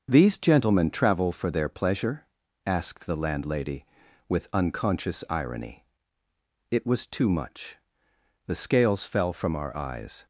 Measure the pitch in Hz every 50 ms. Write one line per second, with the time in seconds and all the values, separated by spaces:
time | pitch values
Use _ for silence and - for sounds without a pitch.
0 | _ - 120 143 185 208 - - - 180 156 139 - 110 101 95 82 80 - -
1 | 127 110 98 85 92 90 85 - - 90 78 82 76 73 _ - 101 92 98 -
2 | - 113 143 156 _ _ _ _ _ _ _ _ _ 95 92 87 87 - - -
3 | - - 85 78 78 78 76 71 71 73 76 73 69 73 71 69 _ _ _ _
4 | _ _ _ _ _ _ 90 85 - _ - 98 92 85 - - - 104 92 92
5 | - 92 82 - - - 82 82 71 62 60 58 57 58 58 _ _ _ _ _
6 | _ _ _ _ _ _ _ _ _ _ _ _ _ _ 117 117 - 120 123 120
7 | - _ - - 127 104 90 78 65 - _ - - - - _ _ _ _ _
8 | _ _ _ _ _ _ _ _ _ - 90 - - - 139 123 120 110 101 98
9 | - - - 104 90 90 85 - - 87 80 73 73 69 - 73 71 65 62 58
10 | 53 55 - - -